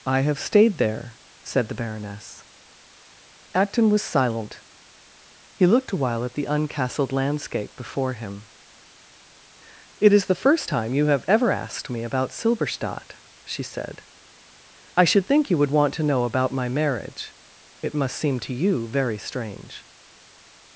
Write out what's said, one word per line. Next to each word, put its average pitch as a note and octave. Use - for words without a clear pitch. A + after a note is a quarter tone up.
"I C3
have C#3+
stayed G#3
there," A2+
said A#2
the A#2
Baroness. G#2+
Acton G#3
was G#3
silent; A#2
he F3+
looked A#3+
a G3
while A#2+
at B2
the C#3+
uncastled D3
landscape C3+
before C3
him. G#2
"It G#3
is G3+
the -
first D4+
time A#2
you D3
have C#3+
ever A3
asked G#2+
me A#2
about C3
Silberstadt," -
she -
said. -
"I F3+
should F#3+
think D4
you E3+
would C#3+
want D3
to D3+
know B2+
about B2+
my B2+
marriage; C3+
it D3+
must C#3
seem C3+
to C3
you C3
very B2
strange." -